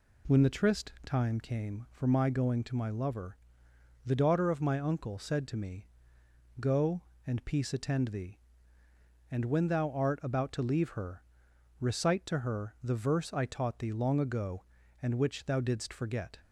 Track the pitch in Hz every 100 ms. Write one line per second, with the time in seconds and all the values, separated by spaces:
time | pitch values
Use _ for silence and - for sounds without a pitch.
0 | _ - - 139 135 - 208 208 - -
1 | - 135 117 113 - 117 107 101 120 -
2 | 127 131 135 131 127 120 117 123 110 107
3 | 139 117 92 - - - - - - -
4 | 120 131 143 175 175 151 147 139 147 160
5 | 120 98 - 147 135 110 95 92 - -
6 | - - - - - - 135 135 156 175
7 | - - - 123 - 147 127 131 - 135
8 | 123 104 90 - - - - - - -
9 | - _ - 120 120 151 170 165 151 135
10 | 135 143 139 131 139 - 123 151 165 -
11 | 90 87 - - _ - - - 123 -
12 | 170 185 - 151 120 107 104 - 120 120
13 | 120 165 - 151 123 - 123 - 113 110
14 | 123 143 139 120 98 92 - - - -
15 | 123 120 139 - - 135 123 117 - -
16 | 117 117 87 - -